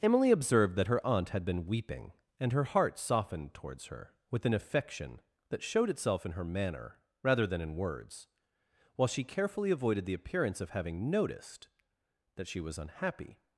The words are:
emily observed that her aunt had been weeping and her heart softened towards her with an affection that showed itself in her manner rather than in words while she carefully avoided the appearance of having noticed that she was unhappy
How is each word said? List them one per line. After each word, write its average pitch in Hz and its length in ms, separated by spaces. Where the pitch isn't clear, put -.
emily 247 280
observed 113 460
that 95 100
her 120 200
aunt 107 260
had 92 140
been 87 220
weeping 104 460
and 123 140
her 139 120
heart 175 340
softened 90 540
towards 67 340
her - 280
with 117 140
an 113 100
affection 78 680
that - 120
showed 226 260
itself 101 380
in 85 60
her 90 120
manner 85 560
rather 120 240
than 87 160
in 78 120
words 76 520
while 127 120
she 135 160
carefully 196 460
avoided 113 340
the 95 80
appearance 107 480
of 92 100
having 87 380
noticed - 600
that 95 120
she 92 140
was 80 160
unhappy 82 600